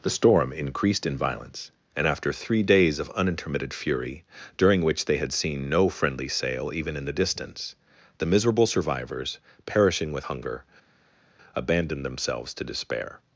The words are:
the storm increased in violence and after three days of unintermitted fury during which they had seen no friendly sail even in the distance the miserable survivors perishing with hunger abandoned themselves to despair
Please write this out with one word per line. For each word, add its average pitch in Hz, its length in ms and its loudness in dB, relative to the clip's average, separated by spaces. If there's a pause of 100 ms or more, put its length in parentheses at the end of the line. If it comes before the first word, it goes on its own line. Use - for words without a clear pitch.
the 92 60 0
storm 82 420 6
increased 76 540 0
in 71 100 0
violence 64 560 -6 (240)
and 76 120 0
after 73 260 -2
three 110 300 0
days 92 340 6
of 76 140 -6
unintermitted 80 600 -2
fury 65 520 -4 (340)
during 95 240 6
which 80 240 2
they 76 120 2
had 71 140 -2
seen 69 380 -4
no 87 200 4
friendly 67 380 -4
sail 65 460 -4
even 78 240 -4
in 69 80 -6
the 71 80 -4
distance - 640 -4 (420)
the - 80 -2
miserable 107 400 4
survivors 67 720 -4 (300)
perishing 90 440 2
with 69 140 -6
hunger 64 420 -8 (920)
abandoned 76 480 0
themselves 62 520 -6
to - 80 -8
despair - 560 -8 (160)